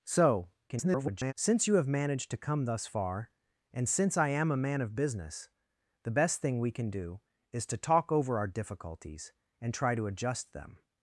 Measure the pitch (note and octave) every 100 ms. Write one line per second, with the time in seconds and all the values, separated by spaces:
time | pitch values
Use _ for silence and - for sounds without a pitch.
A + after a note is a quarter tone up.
0 | - - D#3+ G#2 F2 _ _ A#2+ F3+ F3+
1 | C3+ G2 C3 - - A#3 - G3+ C3+ C#3+
2 | C#3+ C3+ - A#2+ - D3+ B2 A2+ - A2
3 | F#2+ F#2 A2+ _ _ _ _ B2+ B2 -
4 | G3 F3 D3 C#3+ D#3+ C3+ C#3 C#3+ A#2 G#2+
5 | D3 G#2+ D#2 - - _ _ _ _ _
6 | - A2+ E3+ - C#3+ B2 A#2+ A#2+ A2 G2
7 | F2 F2+ _ _ _ A#2+ - A2+ - E3
8 | - D#3 B2+ A2+ G#2 A2 G#2 G2 E2+ E2
9 | D#2 D#2 - _ _ _ A#2 - B2+ A#2
10 | G#2 F#2+ A#2+ B2 - D2 D2 F#2+ _ _